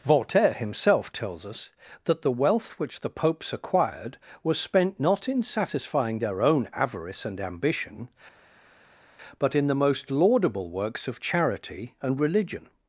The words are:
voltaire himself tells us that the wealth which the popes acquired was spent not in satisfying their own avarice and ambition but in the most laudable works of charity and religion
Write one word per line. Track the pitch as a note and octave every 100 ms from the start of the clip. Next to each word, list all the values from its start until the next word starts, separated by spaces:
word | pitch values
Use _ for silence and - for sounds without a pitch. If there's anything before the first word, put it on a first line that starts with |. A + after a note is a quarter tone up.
voltaire | C3 D3 - G3 G#3
himself | G#2+ G#2+ - G#3 D#3 -
tells | - G#2+ E2+
us | G2+ A2 - _ - -
that | - E3
the | C#3+
wealth | A#2+ C#3+ A3 - -
which | D3+ -
the | -
popes | - D#3+ D#3+ -
acquired | - - F#3 C3+ C#2+ A#2 - - -
was | D#3+ D#3
spent | - F#3+ F#3 G3
not | D3+ G3 -
in | C4
satisfying | A3 - F#3+ C#3 - D3 A2+ A2
their | A2 F#2+
own | B2 D#3 G#2+
avarice | - C3 F#2 E2+ -
and | A2+ F#2+
ambition | F#2+ F2 C#3+ D#3+ - - B2+ _ - _ _ _ _ _ _ _ _ - - -
but | C#3
in | D3 C#3+
the |
most | C#3 C#3+ C#3 -
laudable | C#3 F#3 B3 F3 G2+ F2
works | F2+ G#2+ - -
of | -
charity | - F3 D#3 F#2+ - F2+ A2+ _
and | C3 C3+
religion | D3+ G3 G3 E2+ - _